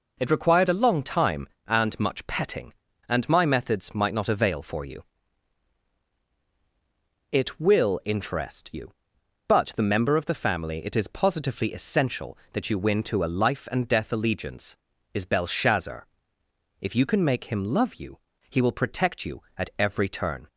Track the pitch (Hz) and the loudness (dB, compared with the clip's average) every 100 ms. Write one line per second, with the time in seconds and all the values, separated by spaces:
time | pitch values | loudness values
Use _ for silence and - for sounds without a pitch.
0 | _ _ 127 151 - 170 185 180 247 170 | _ _ 0 2 4 4 4 4 4 2
1 | - - 131 76 67 _ - 113 110 - | 0 0 0 0 -8 _ -2 0 0 0
2 | 104 - - - 143 - 60 _ _ _ | -2 -2 -8 -6 -4 -6 -10 _ _ _
3 | - 123 120 165 165 131 - 104 - 104 | -2 -2 4 4 4 2 0 -2 -2 0
4 | 104 107 104 104 107 76 - 78 71 - | 0 0 0 2 2 0 -6 -8 -8 -12
5 | - _ _ _ _ _ _ _ _ _ | -16 _ _ _ _ _ _ _ _ _
6 | _ _ _ _ _ _ _ _ _ _ | _ _ _ _ _ _ _ _ _ _
7 | _ _ _ 139 127 - 160 202 110 92 | _ _ _ 0 0 0 4 6 4 2
8 | 104 107 - 85 69 - - 73 55 _ | 0 -4 -2 -4 -4 -8 -8 -12 -12 _
9 | _ _ _ _ - 196 - - 104 104 | _ _ _ _ 2 2 4 0 2 2
10 | 120 156 151 165 110 87 80 80 - 117 | 2 0 0 -4 -2 -2 -4 -6 -2 -2
11 | 101 - 190 165 139 - 113 - - 156 | -4 0 0 0 -4 -2 -4 -2 0 2
12 | 127 - 62 - _ 107 - 104 104 104 | 0 -4 -10 -14 _ -6 -2 0 2 0
13 | 104 104 85 87 113 143 - 127 120 113 | 0 0 0 2 0 0 -4 -4 2 0
14 | 110 113 113 107 69 64 - - _ _ | 0 -2 0 -2 -6 -8 -8 -8 _ _
15 | _ 98 90 98 87 - 127 101 - 60 | _ -8 -2 -2 0 0 2 2 -2 -10
16 | - _ _ _ _ _ _ _ 98 117 | -18 _ _ _ _ _ _ _ -2 0
17 | 139 208 160 123 - 107 98 160 247 - | 2 2 2 0 -2 -2 0 0 0 -4
18 | 64 69 _ _ _ 131 123 - 120 - | -16 -16 _ _ _ 0 0 0 -4 0
19 | 180 - 82 62 _ - 92 - 104 - | -2 -2 -8 -8 _ -8 -6 -2 -2 0
20 | 98 - 90 67 - | -2 -2 -4 -4 -12